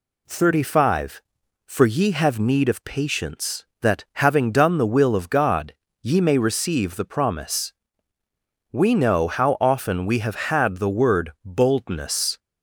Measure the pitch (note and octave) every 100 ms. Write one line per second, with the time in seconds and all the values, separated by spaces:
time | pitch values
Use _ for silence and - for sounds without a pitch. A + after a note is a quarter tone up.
0 | _ _ _ - F3 D#3+ C3+ D#3+ C3+ D#2+
1 | C#2+ - _ _ _ _ _ - A#2+ A#2+
2 | G#3 D3 D#3+ A2+ A2 C#3 C3 - - -
3 | C#3+ - D#2 D2+ - - _ _ A2+ G2
4 | - - C#3+ C#3+ A#2+ A#2 D#3 E3+ A2 B2
5 | C3+ G2+ F2 C#3 D3 E2+ D2+ _ _ _
6 | A2+ F3+ E3+ C#3 A2+ - - D#3 F#2 -
7 | G2 - C3 D#2 C2+ - - _ _ _
8 | _ _ _ _ _ _ _ A2+ G3+ A#3+
9 | B2+ F2 E2+ - C3+ - B2+ C3 - F2+
10 | F#2 A#2 G#2+ - - D3+ A#2 F#2 G2+ G2+
11 | C3 F#2 D#2 _ G2 F2+ B2+ C3+ - E2
12 | C#2+ - - - _ _